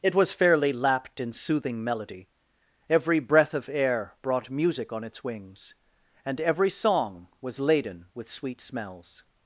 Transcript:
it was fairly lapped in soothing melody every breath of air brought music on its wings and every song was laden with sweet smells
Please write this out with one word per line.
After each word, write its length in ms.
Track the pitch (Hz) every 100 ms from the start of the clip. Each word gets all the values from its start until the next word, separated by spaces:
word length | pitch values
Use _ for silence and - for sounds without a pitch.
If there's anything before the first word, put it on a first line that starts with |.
it 140 | 190
was 180 | 180 180
fairly 400 | - 180 156 143
lapped 460 | 123 135 131 - -
in 120 | 120
soothing 520 | - - 151 127 117
melody 440 | 117 113 104 92 95 _ _ _ _ _ _
every 300 | 160 160 165
breath 340 | 120 156 151
of 160 | 147 120
air 460 | 147 135 120 98 _
brought 280 | 131 127 123
music 420 | 135 170 143 113
on 120 | 113
its 200 | 110 -
wings 520 | 127 113 95 98 - - _ _ _ _
and 160 | 135 131
every 280 | 165 160 190
song 580 | - 226 180 110 90 90 _
was 200 | 127 120
laden 460 | 135 156 107 87 87
with 120 | 123 110
sweet 320 | - 135 123
smells 640 | - 123 101 90 - - _ _